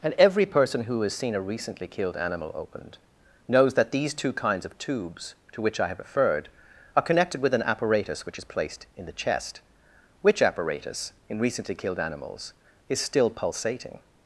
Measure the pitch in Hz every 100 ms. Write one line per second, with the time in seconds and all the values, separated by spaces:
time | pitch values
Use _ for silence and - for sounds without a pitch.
0 | 156 - 190 190 196 147 131 123 110 120
1 | 101 - 127 104 95 110 - 95 90 -
2 | 92 - 87 87 80 - - - - -
3 | _ _ _ _ - 127 135 127 113 139
4 | 147 - 139 123 113 95 90 - - 131
5 | 87 85 - - _ - 110 - 90 92
6 | - 139 123 76 - _ - - - -
7 | - 170 175 143 135 123 113 110 113 107
8 | 92 76 - - - - 78 - - -
9 | 82 - - - - - _ _ _ _
10 | _ _ 202 208 107 90 82 73 - -
11 | - _ _ 107 120 110 101 92 98 90
12 | 80 73 67 - - _ _ _ _ 135
13 | - 143 113 - 90 - 113 123 - -
14 | _ _